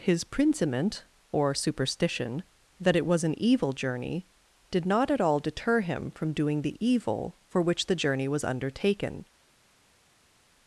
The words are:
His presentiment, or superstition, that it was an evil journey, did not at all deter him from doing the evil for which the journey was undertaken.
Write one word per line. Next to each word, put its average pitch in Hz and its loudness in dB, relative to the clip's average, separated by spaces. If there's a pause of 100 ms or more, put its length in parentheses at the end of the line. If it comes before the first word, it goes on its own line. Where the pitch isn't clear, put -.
His 170 2
presentiment, 190 0 (280)
or 143 2
superstition, 139 -2 (380)
that 180 2
it 156 2
was 165 2
an 160 0
evil 226 2
journey, 135 -6 (460)
did 180 0
not 214 2
at 269 0
all 156 4
deter 226 0
him 165 -4
from 156 -4
doing 147 0
the 147 -4
evil 214 0 (100)
for 185 0
which 170 0
the - 0
journey 135 0
was 143 0
undertaken. 135 -2 (1400)